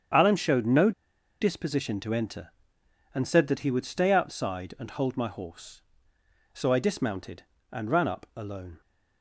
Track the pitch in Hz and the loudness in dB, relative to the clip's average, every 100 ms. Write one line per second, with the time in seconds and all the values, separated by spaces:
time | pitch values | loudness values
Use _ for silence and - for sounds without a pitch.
0 | _ 139 190 196 - 131 113 135 208 - | _ 4 6 4 2 2 6 6 6 2
1 | _ _ _ _ 208 - 151 139 - 101 | _ _ _ _ -2 0 -4 -2 -2 -6
2 | 110 113 110 - 87 _ _ _ _ _ | -2 -2 -2 -8 -16 _ _ _ _ _
3 | _ 135 123 170 143 139 143 127 - - | _ -6 2 2 2 -2 0 -2 -4 -2
4 | 185 190 - - 110 92 92 - 117 - | 2 2 0 -6 -6 -6 -10 -12 -12 -4
5 | 131 127 117 104 87 - - - _ _ | -2 -2 -6 -6 -12 -14 -20 -20 _ _
6 | _ _ _ _ _ - 135 127 202 - | _ _ _ _ _ -4 2 2 2 -2
7 | 120 95 - 92 _ _ _ 120 110 165 | -4 -4 -10 -18 _ _ _ -10 0 0
8 | 139 92 - - 104 98 90 82 _ _ | 0 -4 -10 -12 -10 -10 -12 -18 _ _
9 | _ _ | _ _